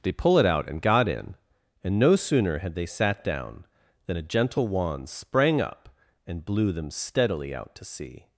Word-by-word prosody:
They 95 - -1
pull 175 - +3
it - - +7
out 75 -5 +1
and 80 +1 -8
got - - +4
in, - - -6 0.5
and 100 +3 -1
no 145 +10 +7
sooner 120 - +1
had 85 0 -8
they 85 -1 -4
sat 100 +4 -1
down - - -6 0.4
than 95 - -4
a 85 - -5
gentle 115 - 0
wand 85 -9 -4
sprang 140 +3 +2
up - - -8 0.4
and 85 -2 -9
blew 105 0 0
them 80 -4 -7
steadily 70 -1 -2
out 65 - -12
to - - -17
sea. 65 - -13
95 Hz, 195 wpm, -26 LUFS, 80-115 Hz, 0.5 s, it